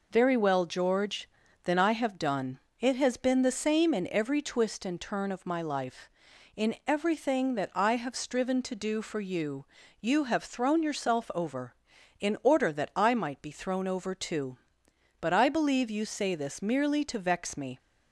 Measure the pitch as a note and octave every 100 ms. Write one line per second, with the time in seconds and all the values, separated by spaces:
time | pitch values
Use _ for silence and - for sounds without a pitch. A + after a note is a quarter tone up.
0 | _ A3+ B3+ B3+ G3+ F#3 E3+ F#3 F3+ F#3+
1 | G3+ - - _ _ _ - F3+ G3 A3+
2 | A#3 F#3 D3+ C#3 C3 C#3 _ _ B3 B3+
3 | C#4 A#3 B3+ C4 B3+ - D4+ D#4 E4+ A3
4 | F3+ G#3 A3 D4 D4 B3 G#3+ - G3 F3
5 | - G3+ G3 F#3 F3+ E3+ D#3+ C#3 C3 -
6 | - _ - - - - A3 - - D4
7 | E4 D4+ - C4 C4 A#3+ F3 F3 G#3 A#3+
8 | A#3+ - - B3 B3+ B3+ B3+ G#3+ G#3+ G#3+
9 | G#3+ G#3+ F#3+ F3+ D3 C#3 - - - _
10 | G#3+ D4+ C4 G3 - - B3+ E4 D4+ C#4
11 | B3+ A#3 A3+ F3 E3 C3 B2 _ _ _
12 | - _ G3+ G#3+ B3 D#4 F3+ D3+ C3+ -
13 | G#3+ B3 D#3 C#3 D3+ - - F#3+ F#3+ F#3
14 | F#3+ F#3 - D#3+ C3+ B2+ _ _ _ _
15 | _ _ E3 F3+ C4+ D#4 D4 C4 A#3 G#3+
16 | G#3+ - G3 E3+ C#3+ - G3+ C4 D4 D4
17 | D4 A3+ F3+ F3 - - C3+ B2+ _ _
18 | _